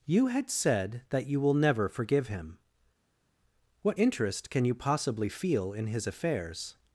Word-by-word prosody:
"You 205 - +4
had 265 +1 -2
said 120 - +1
that 135 -1 -1
you 140 0 0
will 140 0 +4
never 145 -8 +4
forgive 125 +6 0
him. 85 -6 -9 1.2
What 205 0 0
interest 205 - +1
can 130 -3 +1
you 125 0 +2
possibly 130 -4 -1
feel 100 - -1
in 110 +2 -5
his 110 -1 -3
affairs?" 85 - -4
125 Hz, 155 wpm, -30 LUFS, 105-150 Hz, 1.2 s, You